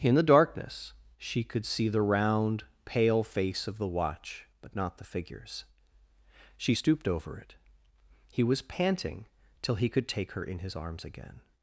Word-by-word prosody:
In 125 -3 +6
the 160 - +7
darkness 150 - +5 0.3
she 120 - -2
could 115 -1 -4
see 115 0 0
the 110 0 +2
round, 110 +1 +2 0.2
pale 115 -2 +3
face 95 -3 -2
of 105 -1 -7
the 105 -2 -3
watch, 90 -1 -5
but - - -20
not - - -4
the - - -16
figures. - - -9 0.9
She - - +2
stooped 155 +5 +2
over 85 -3 -4
it. - - -19 0.7
He 120 - +2
was 130 +2 +2
panting 135 - -2 0.4
till 125 - 0
he 120 +1 +1
could 130 -1 0
take 100 -7 -4
her 95 -4 -6
in 95 -1 -8
his 95 -1 -8
arms 80 0 -9
again. - - -15
110 Hz, 170 wpm, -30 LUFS, 95-125 Hz, 0.9 s, the